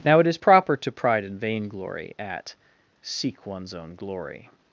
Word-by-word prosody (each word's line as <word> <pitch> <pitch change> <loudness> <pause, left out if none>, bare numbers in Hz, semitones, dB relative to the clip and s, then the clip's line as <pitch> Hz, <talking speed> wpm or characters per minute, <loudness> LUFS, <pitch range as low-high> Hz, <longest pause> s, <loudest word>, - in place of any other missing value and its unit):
Now 155 +2 +7
it 170 - +6
is 165 -1 +1
proper 185 -3 +6
to 135 - -6
pride 110 -5 0
and 95 0 -11
vainglory 105 -3 -7
at - - -10 0.5
seek - - -5
one's 95 -2 -11
own 85 0 -14
glory. 95 -1 -11
105 Hz, 165 wpm, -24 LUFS, 95-150 Hz, 0.5 s, Now